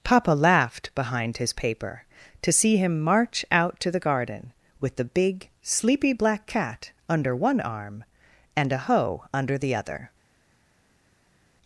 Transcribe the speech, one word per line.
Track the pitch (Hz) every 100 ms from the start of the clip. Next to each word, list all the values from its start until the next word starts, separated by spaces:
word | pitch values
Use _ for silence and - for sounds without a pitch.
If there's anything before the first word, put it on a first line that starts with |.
Papa | - 247 -
laughed | 147 165 175 120 - -
behind | - 120 123 117 113
his | 120
paper | - 120 110 98 - _ - - -
to | -
see | 165 220 214
him | 185 160
march | 156 208 240 - -
out | 170 170 -
to | 180
the | 175
garden | 156 135 117 104 120 _ _ _
with | 131
the | -
big, | 123 180 190 185 - _
sleepy | - - 220 277 285
black | 247 220 208 -
cat | 226 131 113 - _ -
under | 160 135 123
one | 220 269
arm | - 110 104 104 - _ _ _ _ -
and | 139
a | 131
hoe | 175 240 113 85 -
under | 139 135 139
the | 135
other. | 113 - 71 123 _ _ _ _ _ _ _ _ _ _ _ _ _ _ _